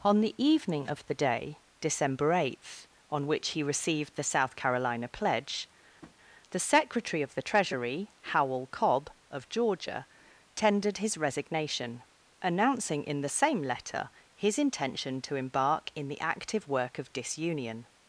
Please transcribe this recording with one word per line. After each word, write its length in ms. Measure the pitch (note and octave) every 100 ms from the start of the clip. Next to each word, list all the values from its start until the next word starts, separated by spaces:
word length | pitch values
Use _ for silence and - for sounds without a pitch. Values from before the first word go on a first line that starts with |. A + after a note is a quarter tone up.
On 180 | G3+ G#3
the 120 | A3
evening 540 | - C#4 D#4 - D3+ C#3
of 160 | D3
the 80 | -
day 460 | C#3+ C#3+ A2+ - D3+ _ _
(December 540 | D#3 - C#3 C3 C#3+
eighth) 540 | F3 C#3 - - - - _ _
on 160 | D3 C#3+
which 220 | D#3 -
he 120 | D#3
received 540 | C#3+ D3 - D#3 D3
the 80 | -
South 320 | C#3+ D3+ C3
Carolina 520 | - C3 B2 B2+ A#2+ A#2+
pledge, 640 | - G#3 A#2 C#3+ - - _ - - - _ - - _
the 100 | F#3
Secretary 640 | - D4 D#4 A#3+ - E3
of 140 | C#3 -
the 60 |
Treasury, 680 | - G#3+ F3+ C3 A#2+ C#3+ G#3 _
Howell 460 | - D#3+ C#3 C3 C3
Cobb, 440 | - F3 C3+ D3 - _
of 180 | C#3 -
Georgia, 580 | A3 A#3 F#3+ - - - - - - _ -
tendered 420 | G#3+ G3+ G3+ F#3
his 180 | G#3+ D#3+
resignation, 840 | D3 D3 - D#3+ D3+ - A#2+ A#2+ - _ _ _
announcing 600 | F#3 F3 A#3 C4+ - D3+
in 180 | - C#3+
the 80 | C#3
same 320 | - D4 A#3+
letter 480 | C3+ A#2+ - - - - _
his 240 | - G3+ G#3
intention 640 | D4 - C3+ - C#3 C3
to 140 | - C#3
embark 540 | C3 C3+ C3+ D#3 - -
in 140 | C#3+
the 100 | C#3+
active 480 | E3 - - A3 D3
work 300 | C3+ B2 -
of 120 | C3
disunion. 720 | - A#2 - E3 D#3 A#2 A2+ A#2 _